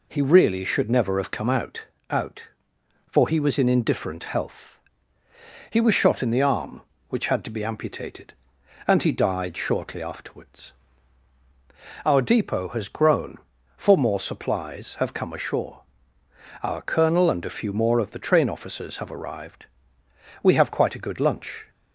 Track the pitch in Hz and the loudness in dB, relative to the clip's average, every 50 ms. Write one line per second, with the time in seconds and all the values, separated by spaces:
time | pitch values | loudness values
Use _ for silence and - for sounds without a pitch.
0 | _ _ - 143 139 131 160 185 156 110 92 92 92 - - - - 101 117 127 | _ _ -4 -2 2 6 8 6 6 6 0 -4 -4 -4 -2 -2 0 2 2 2
1 | 110 98 95 95 92 - - - 107 120 131 120 78 - - - - _ _ _ | 2 2 0 -2 -2 -4 -6 -4 -2 0 0 0 -2 -6 -10 -18 -18 _ _ _
2 | _ _ 147 131 90 69 _ - - - _ _ _ _ _ _ _ _ _ _ | _ _ -4 -2 -2 -4 _ -18 -20 -20 _ _ _ _ _ _ _ _ _ _
3 | _ _ - 147 131 - 160 160 143 147 127 - 127 123 127 127 113 - 131 - | _ _ 2 2 4 4 2 0 0 0 2 2 2 4 4 2 2 0 -2 -2
4 | - - 80 85 - - - 117 - - - - - - - _ _ _ _ _ | -4 -10 -10 -10 -12 -4 -4 -4 -4 -4 -12 -20 -20 -20 -20 _ _ _ _ _
5 | _ _ _ _ _ _ _ - - - - - - - - 226 226 233 - - | _ _ _ _ _ _ _ -20 -20 -20 -20 -20 -20 -2 0 2 2 2 2 4
6 | - 175 127 - 135 117 113 127 139 143 123 87 67 - - - _ _ _ _ | 4 2 2 2 -2 0 2 2 2 2 0 0 -4 -8 -12 -18 _ _ _ _
7 | _ _ 127 120 - - 135 113 - 120 110 113 104 110 110 - - 135 - - | _ _ -6 -6 -2 -2 -2 -2 -2 -8 -8 -6 -6 -6 -6 -6 -8 -10 -10 -10
8 | - - - - - - - _ _ _ _ _ _ _ - - - - 196 180 | -12 -12 -12 -14 -20 -20 -20 _ _ _ _ _ _ _ -20 -6 0 2 2 4
9 | - 165 123 - 117 95 92 92 90 90 85 - - - 120 92 85 - - 87 | 2 0 2 2 0 0 0 -2 -4 -6 -8 -8 -2 -2 -2 -2 -2 -8 -10 -8
10 | 80 85 85 - _ - - 76 - _ _ - - - _ _ _ _ _ _ | -8 -8 -10 -12 _ -18 -20 -20 -20 _ _ -20 -20 -20 _ _ _ _ _ _
11 | _ _ _ _ _ _ _ _ _ _ _ _ _ _ _ _ - - - - | _ _ _ _ _ _ _ _ _ _ _ _ _ _ _ _ -20 -20 -18 -4
12 | - 156 143 139 127 - 233 240 - - - 95 92 90 - 117 101 - - - | 0 4 4 4 4 4 2 2 2 0 -4 -4 -4 -4 -4 -6 -6 -6 -2 2
13 | 156 156 143 90 78 65 67 - _ _ _ _ _ _ _ _ - - 202 160 | 4 4 4 2 0 -8 -12 -18 _ _ _ _ _ _ _ _ 6 6 6 6
14 | 131 110 101 98 - - 107 - - - 110 92 80 76 71 92 113 - - - | 8 4 4 4 2 -6 -10 -6 -2 -2 -2 -2 -4 -8 -12 -12 -12 -14 -4 -4
15 | 131 123 - - 123 87 78 80 - - 156 127 92 - - - _ _ _ _ | -4 -4 -2 -8 -8 -6 -6 -8 -6 -4 -2 -4 -4 -6 -12 -18 _ _ _ _
16 | _ _ _ _ _ _ _ _ - - - - - - 175 160 - - - 160 | _ _ _ _ _ _ _ _ -20 -20 -12 -8 -6 -6 -6 -6 -6 -2 2 2
17 | 160 160 165 175 180 165 110 87 90 92 - - - 104 98 107 113 117 120 120 | 2 4 4 2 2 2 2 0 -4 -8 -8 -6 -6 -4 -2 0 0 2 2 0
18 | 107 - - - - - 185 170 147 110 78 - - 95 - - 90 80 - - | 0 -4 -8 -12 -2 2 2 4 4 2 -4 -8 -10 -12 -10 -10 -10 -10 -8 -8
19 | - - 80 80 82 73 80 78 78 82 - _ - _ _ _ _ _ _ _ | -8 -8 -8 -10 -8 -8 -10 -10 -12 -14 -16 _ -20 _ _ _ _ _ _ _
20 | _ _ _ _ _ - - - - 190 147 143 147 - - - 131 - - - | _ _ _ _ _ -20 -20 2 2 4 6 6 2 2 4 0 0 0 0 -6
21 | - 104 92 - 139 151 110 - - - - - - _ _ _ _ _ | -8 -8 -4 0 0 0 0 -2 -10 -16 -16 -16 -18 _ _ _ _ _